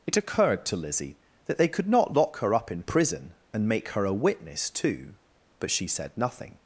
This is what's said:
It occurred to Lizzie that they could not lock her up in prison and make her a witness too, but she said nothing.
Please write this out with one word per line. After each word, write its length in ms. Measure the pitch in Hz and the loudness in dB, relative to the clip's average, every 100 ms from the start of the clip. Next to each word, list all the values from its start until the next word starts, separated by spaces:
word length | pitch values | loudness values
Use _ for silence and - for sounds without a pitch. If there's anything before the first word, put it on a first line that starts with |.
| - | 0
It 100 | 214 | -2
occurred 480 | - - 185 95 - | 0 2 4 2 -2
to 80 | |
Lizzie 440 | 92 78 73 71 71 _ _ | -4 -2 -4 -6 -12 _ _
that 120 | - - | -6 2
they 100 | 165 | 2
could 200 | - 190 | 2 4
not 260 | 247 - | 4 6
lock 240 | 143 156 - | 4 2 0
her 160 | 104 | 2
up 180 | 113 - | 2 0
in 120 | 85 | -8
prison 500 | - 160 160 76 67 - _ | 0 2 2 -2 -10 -20 _
and 140 | 110 107 | -2 0
make 220 | 113 - | 0 -2
her 160 | 107 | -2
a 80 | 98 | 0
witness 560 | 98 165 - 78 73 - | 2 0 -2 -10 -8 -6
too, 460 | - 160 71 69 - _ _ _ _ | -2 -2 -2 -10 -20 _ _ _ _
but 120 | 90 | -4
she 160 | - 92 | -4 -2
said 300 | - 71 - | -4 -6 -2
nothing. 420 | 123 - 69 - | -4 -4 -18 -18